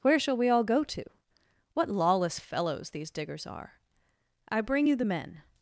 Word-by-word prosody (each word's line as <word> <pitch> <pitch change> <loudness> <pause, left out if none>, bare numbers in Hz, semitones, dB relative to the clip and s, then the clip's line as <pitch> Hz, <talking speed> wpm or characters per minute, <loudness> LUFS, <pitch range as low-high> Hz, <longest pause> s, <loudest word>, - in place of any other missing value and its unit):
"Where 280 +5 +6
shall 270 -2 +1
we 245 +1 +3
all 240 -1 +6
go 235 +7 +3
to? - - -7 0.7
What 335 0 +1
lawless 180 -2 +2
fellows 165 -4 -4
these 155 0 -9
diggers 155 0 -8
are. - - -13 0.8
I 220 - +1
bring 280 +6 +2
you 295 - +5
the 250 -2 -1
men." 170 - -4
225 Hz, 180 wpm, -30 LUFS, 170-270 Hz, 0.8 s, Where